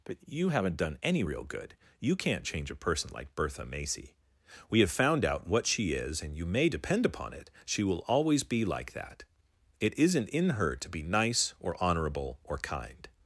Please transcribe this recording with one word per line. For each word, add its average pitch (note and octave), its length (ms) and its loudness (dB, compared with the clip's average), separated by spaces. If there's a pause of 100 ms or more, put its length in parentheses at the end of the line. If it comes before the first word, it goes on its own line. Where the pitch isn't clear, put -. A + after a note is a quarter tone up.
But - 220 -10
you F3 240 0
haven't F#2+ 280 2
done D#2 260 -2
any E3 200 2
real C#2+ 220 -2
good. - 320 -10 (240)
You D#3 160 2
can't G#2 300 -2
change D2 260 -4
a D2 40 -6
person - 380 -2
like C2 220 -12
Bertha C#2+ 300 -4
Macy. C#2+ 500 -8 (540)
We A2+ 120 6
have F#2 100 6
found C#3+ 340 2
out C#2+ 220 -2
what A2 200 2
she F#2 260 0
is C2+ 300 -4
and D2+ 120 -8
you E2 100 -6
may B2 240 2
depend G3+ 380 0
upon - 280 -4
it - 180 -16 (140)
she - 180 -2
will F#2 240 0
always D3 360 4
be A#2 220 0
like C2 280 -4
that. - 320 -12 (540)
It A2 200 0
isn't D3+ 300 4
in E3+ 220 2
her F#2 240 0
to - 140 -10
be D#2+ 140 -6
nice A2 560 2
or F2+ 240 -2
honorable D2 600 0
or D2 140 -4
kind. - 500 -8 (180)